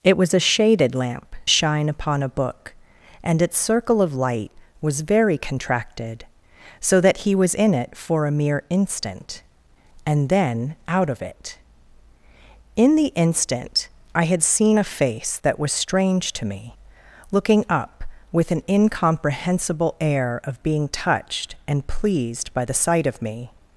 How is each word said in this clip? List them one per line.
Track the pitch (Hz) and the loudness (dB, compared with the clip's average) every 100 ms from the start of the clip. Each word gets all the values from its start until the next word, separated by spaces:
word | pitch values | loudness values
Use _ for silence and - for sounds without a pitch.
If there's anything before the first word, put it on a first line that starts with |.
It | 185 185 | 4 4
was | 180 | 4
a | 185 | 2
shaded | - - 214 214 127 | 2 2 4 4 2
lamp, | 127 123 120 - - - | 0 -4 -6 -12 -10 -2
shine | - 160 151 151 | 0 2 0 0
upon | 147 - 143 | -2 -2 -2
a | 135 | -2
book, | - 127 - - - - _ - - | -2 -4 -6 -20 -20 -20 _ -20 -8
and | - 160 | -2 2
its | 175 - | 2 0
circle | - 226 - 226 | 0 0 2 2
of | 180 | 2
light | 131 127 120 101 - - _ | 0 -2 -2 -8 -14 -20 _
was | 156 139 | -4 -4
very | 156 208 220 151 | 0 2 4 0
contracted; | - 131 - 120 - - 113 113 - _ _ _ - - | -4 -6 -2 -4 -4 -12 -12 -12 -18 _ _ _ -20 -8
so | - 185 | 2 4
that | 185 - | 4 2
he | 202 | 0
was | 190 185 | 2 2
in | - 214 | 2 2
it | 143 - - | 2 -2 -12
for | - 160 | -4 -2
a | 147 | 0
mere | 147 147 143 _ | 0 0 -2 _
instant, | 180 196 - 107 95 - - _ _ _ _ _ - - | -2 -2 -4 -10 -12 -16 -18 _ _ _ _ _ -8 -2
and | 147 139 | 0 2
then | 190 156 117 127 160 - | 2 2 -2 -6 -8 -4
out | 180 170 | -2 -2
of | 123 | -4
it. | 90 - - - _ _ - - - _ _ - - - _ - | -10 -14 -18 -20 _ _ -20 -20 -20 _ _ -20 -20 -20 _ 2
In | 254 | 4
the | 311 294 - | 4 2 2
instant, | 165 165 - 123 - - - - - | 0 0 -4 -6 -2 -4 -4 -20 -6
I | 170 165 | -2 0
had | 175 | 0
seen | - - 214 214 | 0 2 4 4
a | |
face | 190 - 135 110 - - | 0 0 -2 -2 -8 -2
that | 147 - | -2 -2
was | 147 | -4
strange | - - 190 190 185 - | -4 -2 0 2 0 -2
to | - | -6
me, | 107 98 113 - - - - - - | -8 -8 -14 -20 -20 -20 -20 -20 -2
looking | 196 - 214 - | 0 4 2 4
up | 160 - _ - - - | -2 -2 _ -12 -12 -2
with | 165 165 | 0 2
an | 165 - | -2 0
incomprehensible | 202 214 - 165 160 147 135 180 180 - 160 165 - | 2 2 2 0 2 -2 -2 -2 -2 -2 -2 -2 0
air | 156 139 123 120 | -2 0 -2 -4
of | - 123 | -8 -6
being | 160 151 143 | -2 -2 -2
touched | - - 127 - - - - - | -4 -2 -2 -2 -10 -10 -14 -4
and | 143 - | -4 -2
pleased | - 214 180 117 117 - | 0 0 0 -2 -6 -6
by | 127 | -4
the | 123 | -4
sight | 127 - 170 143 | -2 2 2 0
of | - | -4
me. | 113 113 120 _ _ | -8 -8 -14 _ _